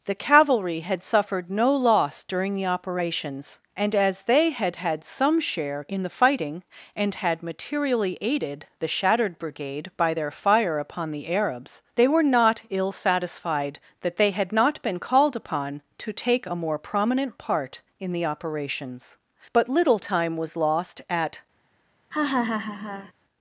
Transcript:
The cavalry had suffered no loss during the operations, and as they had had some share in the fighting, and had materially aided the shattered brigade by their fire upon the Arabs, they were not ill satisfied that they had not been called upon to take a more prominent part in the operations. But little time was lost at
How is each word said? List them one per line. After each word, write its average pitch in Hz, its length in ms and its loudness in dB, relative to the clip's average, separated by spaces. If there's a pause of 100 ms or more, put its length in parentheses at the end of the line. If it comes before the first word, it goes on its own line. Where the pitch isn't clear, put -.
The 190 100 -2
cavalry 247 640 4
had 175 240 -4
suffered 190 480 0
no 233 240 2
loss 220 480 2
during 190 320 -2
the 190 100 -4
operations, 175 920 -4 (180)
and 208 160 0
as 196 300 2
they 302 260 4
had 208 280 -4
had 160 260 -2
some 311 360 2
share 143 480 -4
in 190 140 -4
the 185 80 -4
fighting, 180 540 0 (320)
and 202 180 0
had 170 300 -2
materially 220 760 -2
aided 180 460 -4 (140)
the 160 80 -2
shattered 196 500 0
brigade 151 600 -8
by 165 180 2
their 151 180 -2
fire 196 480 2
upon 156 320 -6
the 147 160 -8
Arabs, 165 540 -4 (140)
they 247 120 6
were 311 160 4
not 233 460 4
ill 190 240 0
satisfied 170 840 -2 (220)
that 175 160 -2
they 208 140 4
had 190 240 -2
not 247 280 2
been 180 180 -4
called 269 360 4
upon 143 460 -4 (160)
to 214 160 -8
take 247 320 0
a 175 100 -4
more 160 220 -2
prominent 240 580 -2
part 156 460 -4 (180)
in 185 140 -4
the 170 100 -2
operations. 147 960 -6 (340)
But - 160 4
little 269 320 4
time 170 380 0
was 160 180 -6
lost 160 540 0
at 170 320 -2 (2000)